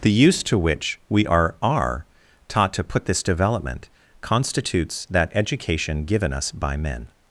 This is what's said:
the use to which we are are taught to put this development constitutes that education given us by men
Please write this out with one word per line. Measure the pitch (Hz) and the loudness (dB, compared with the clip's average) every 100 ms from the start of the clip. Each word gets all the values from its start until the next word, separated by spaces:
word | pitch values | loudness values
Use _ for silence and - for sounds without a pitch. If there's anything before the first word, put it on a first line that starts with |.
the | 110 | 4
use | 104 151 - | 6 6 4
to | - 107 | 0 2
which | 82 73 - - _ | 2 0 -4 -8 _
we | 104 - | 0 4
are | 85 82 - | 2 2 0
are | 113 147 62 62 - _ _ _ - | -2 0 -2 -4 -10 _ _ _ -4
taught | 107 98 | 0 0
to | - | 0
put | - 123 | -2 -2
this | - 92 | -2 -2
development | - 85 98 117 67 65 - _ _ _ | 0 0 0 0 -6 -10 -14 _ _ _
constitutes | - 113 131 - - 92 78 - - | -2 0 0 -4 -2 -2 -2 -6 -2
that | 92 80 | 0 2
education | 104 104 143 - 80 - 76 | 0 -2 -4 -2 -2 -2 -4
given | 76 107 90 | -2 0 0
us | 67 - | -2 -6
by | - 71 | -4 -4
men | 71 78 60 58 _ _ | -2 -4 -6 -12 _ _